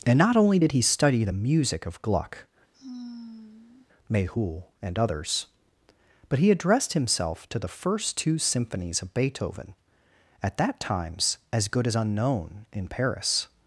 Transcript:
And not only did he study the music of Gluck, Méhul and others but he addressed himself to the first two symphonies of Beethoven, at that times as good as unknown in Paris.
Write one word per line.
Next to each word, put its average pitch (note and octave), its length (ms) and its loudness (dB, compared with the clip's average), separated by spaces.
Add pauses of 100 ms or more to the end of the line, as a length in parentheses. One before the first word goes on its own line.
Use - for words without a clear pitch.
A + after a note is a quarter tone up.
And B2 120 6
not A3 180 6
only G#3 240 6
did D#3+ 160 4
he C3+ 120 2
study B2+ 420 4
the G2 80 0
music A2 560 0
of - 160 -10
Gluck, F#2 440 -2 (1600)
Méhul F#2+ 540 0 (180)
and F#2 160 -4
others F2 500 -2 (800)
but C3+ 100 2
he F#3+ 120 6
addressed G3 440 2
himself - 560 -2
to - 80 -4
the G#2 100 -4
first - 500 -4
two D#3+ 200 0
symphonies F#2+ 640 -2
of F#2 120 -12
Beethoven, - 600 -4 (680)
at - 160 -2
that A#3 220 -2
times E2 580 -4 (140)
as G#2+ 160 0
good A#2+ 180 0
as A#2 100 0
unknown G#2+ 760 -2
in F#2+ 160 -6
Paris. - 600 -4 (180)